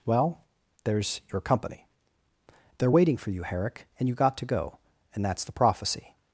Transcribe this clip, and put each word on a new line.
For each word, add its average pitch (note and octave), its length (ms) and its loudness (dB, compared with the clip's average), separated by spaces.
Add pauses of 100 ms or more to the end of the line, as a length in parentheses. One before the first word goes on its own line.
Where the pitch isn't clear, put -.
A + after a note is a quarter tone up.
Well, C3 380 0 (400)
there's G#2+ 380 -2 (100)
your F#2+ 100 -4
company. - 460 -2 (880)
They're B2+ 140 2
waiting D#3+ 280 6
for - 140 -6
you, F2+ 120 -6
Herrick, F#2 440 -6 (120)
and B2+ 100 0
you B2 60 -2
got C3 240 2
to - 80 -8
go; A2 320 -4 (360)
and G2+ 100 -2
that's F#2+ 200 -4
the - 80 -12
prophecy.' - 640 0 (200)